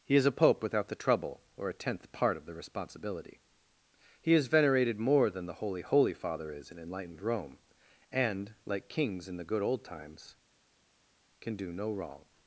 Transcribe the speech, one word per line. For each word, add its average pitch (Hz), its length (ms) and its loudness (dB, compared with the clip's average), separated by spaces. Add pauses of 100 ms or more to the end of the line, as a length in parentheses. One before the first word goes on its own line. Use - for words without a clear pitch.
He 135 120 2
is 135 100 6
a 139 60 6
pope 131 320 4
without 107 240 0
the 107 80 -6
trouble, 80 460 0 (140)
or 98 140 -4
a 90 60 -6
tenth - 360 -6
part 104 260 0
of 76 80 -12
the 82 100 -10
responsibility. - 840 -8 (800)
He 165 120 4
is 147 140 4
venerated 131 520 4
more 123 300 4
than 90 160 -6
the 87 160 -8
Holy 95 200 -2
Holy 127 320 4
Father 80 380 -6
is 71 200 -12
in 85 80 -14
enlightened 85 420 -10
Rome, 90 380 -4 (520)
and, 110 440 -2 (100)
like 101 240 -6
kings 98 380 -4
in 90 100 -8
the 87 60 -8
good 101 180 -2
old 117 220 -2
times, 78 540 -14 (1040)
can 113 160 -6
do 95 160 -6
no 104 200 -4
wrong. 73 340 -8 (200)